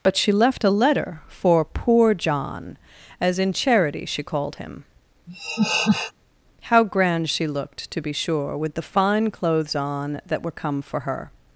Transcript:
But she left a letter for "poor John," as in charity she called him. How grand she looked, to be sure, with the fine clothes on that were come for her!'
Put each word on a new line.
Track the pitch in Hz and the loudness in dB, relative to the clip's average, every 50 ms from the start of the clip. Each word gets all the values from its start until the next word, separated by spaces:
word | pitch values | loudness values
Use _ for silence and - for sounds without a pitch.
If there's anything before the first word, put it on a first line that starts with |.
| _ | _
But | 196 190 | 2 2
she | - - 214 | 2 2 2
left | 202 202 226 269 262 - - | 4 4 4 2 2 2 2
a | 196 | 2
letter | 202 202 233 294 277 180 - - 170 156 - | 4 4 4 2 2 0 -2 -6 -10 -14 -18
for | - - - - 185 170 165 156 | -20 -14 0 2 4 4 4 2
"poor | - - - - 240 233 233 233 220 214 | 0 -4 -2 2 4 4 6 6 4 2
John," | 165 - 165 147 143 135 - - - - - - - _ - - - - - - _ | 2 0 -2 -2 -2 -4 -6 -8 -10 -12 -14 -16 -18 _ -20 -20 -20 -20 -20 -6 _
as | 185 180 180 | -2 0 2
in | 185 190 190 | 2 0 0
charity | 180 - - 226 240 214 170 147 - - - | 0 0 2 4 4 4 4 2 -2 -6 -8
she | - - - 147 | -8 -8 -8 -6
called | - - 147 143 147 - | -4 -4 -2 -2 -4 -6
him. | - - - - - - _ _ _ _ _ _ _ _ 170 180 - - - - - 220 - - - - 214 - - - - _ _ _ _ _ _ _ _ _ _ | -10 -12 -12 -12 -16 -18 _ _ _ _ _ _ _ _ -20 -18 -14 -12 -10 -2 0 0 0 0 0 2 2 2 2 0 -10 _ _ _ _ _ _ _ _ _ _
How | - - 233 233 226 | -2 4 4 4 4
grand | 196 - 196 185 180 170 165 160 156 | 4 2 2 2 2 2 0 0 -2
she | - - 165 | -2 -2 -4
looked, | 151 143 143 139 - _ - - - | -2 -2 -6 -6 -8 _ -16 -16 -8
to | - 160 | -8 -6
be | 147 147 | -6 -4
sure, | 147 - - - 165 151 139 147 - | -6 -6 -4 -2 -2 -2 -2 -4 -4
with | 143 156 156 - | -4 -4 -4 -4
the | - | -6
fine | - - - 196 190 196 208 214 220 220 | -10 -2 0 0 2 2 2 2 0 -2
clothes | - - - 165 160 160 156 151 - | -2 -2 0 0 2 0 0 -2 -4
on | 147 139 143 143 143 143 143 147 - _ | -4 -2 -2 -4 -4 -4 -6 -6 -8 _
that | - 160 120 | -6 -6 -4
were | - 165 | -4 -8
come | - - - 151 143 143 | -8 -6 -6 -4 -4 -4
for | 139 - - 147 | -6 -6 -8 -6
her!' | 131 139 131 - - - - _ _ _ _ | -4 -4 -6 -6 -8 -14 -18 _ _ _ _